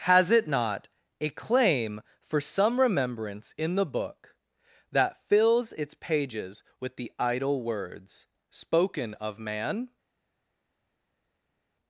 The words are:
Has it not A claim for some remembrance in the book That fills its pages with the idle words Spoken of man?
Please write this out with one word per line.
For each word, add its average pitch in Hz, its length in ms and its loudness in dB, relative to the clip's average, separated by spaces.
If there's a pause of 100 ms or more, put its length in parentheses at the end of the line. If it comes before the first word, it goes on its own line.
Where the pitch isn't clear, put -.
Has 180 260 6
it 220 160 4
not 117 400 -2 (320)
A 156 100 -4
claim 143 720 0 (180)
for - 220 -2
some 226 380 0
remembrance 123 760 -2
in 165 200 -2
the 196 100 2
book 113 500 -6 (560)
That 131 360 2
fills 226 460 4
its 147 200 -6
pages 120 720 -4 (160)
with 127 160 -8
the 123 240 -8
idle 127 420 0
words 95 640 -8 (240)
Spoken 165 680 -2
of 107 220 -6
man? 113 540 -6 (2000)